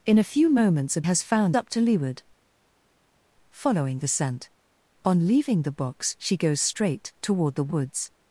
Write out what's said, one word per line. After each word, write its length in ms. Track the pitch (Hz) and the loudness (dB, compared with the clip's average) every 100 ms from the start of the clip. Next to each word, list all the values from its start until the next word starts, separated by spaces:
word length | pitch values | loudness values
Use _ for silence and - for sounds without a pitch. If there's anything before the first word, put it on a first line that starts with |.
In 140 | - 214 | 4 4
a 60 | |
few 260 | 202 285 320 | 4 2 4
moments 480 | 262 214 156 139 - | 6 4 2 0 -2
a 40 | |
has 200 | 160 180 | 0 -2
found 340 | - 220 196 240 | 0 2 2 0
up 120 | - | -2
to 100 | 233 | -2
leeward, 420 | 233 208 135 127 _ _ _ _ _ _ _ _ _ _ _ _ _ | 2 2 -2 -8 _ _ _ _ _ _ _ _ _ _ _ _ _
following 480 | - 285 190 135 131 | -6 -2 0 -2 -4
the 100 | 139 | -4
scent. 440 | - 139 123 - _ _ _ _ _ | -4 -4 -6 -12 _ _ _ _ _
On 220 | 190 180 170 | 0 2 4
leaving 360 | 262 285 196 | 2 2 -2
the 80 | 147 | -2
box 440 | 143 131 - - - | -4 -8 -6 -10 -8
she 180 | - 185 | -4 -2
goes 240 | 160 147 | 0 0
straight 520 | - - 208 135 - _ | -4 -2 -4 -4 -10 _
toward 320 | - 190 151 | -4 0 0
the 180 | 135 143 | -2 -4
woods. 380 | 156 135 - - _ _ | -4 -4 -8 -12 _ _